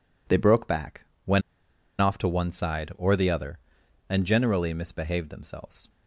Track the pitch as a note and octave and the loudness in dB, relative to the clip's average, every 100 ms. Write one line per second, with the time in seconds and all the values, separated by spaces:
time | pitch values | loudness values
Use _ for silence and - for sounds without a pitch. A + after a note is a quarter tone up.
0 | _ _ _ F#2 G#2 - - D#2 - - | _ _ _ 4 6 4 2 -4 -4 -16
1 | _ _ - G2 - _ _ _ _ - | _ _ 0 0 0 _ _ _ _ 0
2 | G2 - F#2+ F2 F2 - E2+ D#2 D#2 - | 0 2 -2 0 -2 -2 -4 -4 -6 -2
3 | F2+ G2 F#2 E2 C#2+ D#2+ _ _ _ _ | 2 4 2 0 -4 -12 _ _ _ _
4 | _ F#2+ F#2 A2+ B2 G2 E2+ E2 E2+ - | _ -2 2 2 2 0 0 -4 -6 -8
5 | D#2+ F2 D#2 - - - - - - _ | -4 -4 -4 -10 -10 -10 -16 -20 -20 _